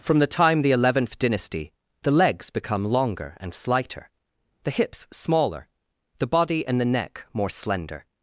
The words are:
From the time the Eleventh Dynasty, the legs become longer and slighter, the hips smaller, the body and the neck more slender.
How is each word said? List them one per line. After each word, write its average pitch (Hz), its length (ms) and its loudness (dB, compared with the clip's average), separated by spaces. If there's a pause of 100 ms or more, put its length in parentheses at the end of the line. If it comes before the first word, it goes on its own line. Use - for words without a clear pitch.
From 156 160 2
the 147 80 6
time 160 380 2
the 139 80 4
Eleventh 127 480 2
Dynasty, 95 540 -2 (280)
the - 80 0
legs 151 400 2
become 104 360 -2
longer 107 540 -2
and 90 140 -8
slighter, - 560 -4 (540)
the 151 80 -2
hips - 420 -4
smaller, 131 560 -2 (520)
the 131 80 -2
body 165 380 0
and 123 140 0
the 123 60 2
neck 123 480 -2
more 101 160 0
slender. 82 560 -6 (180)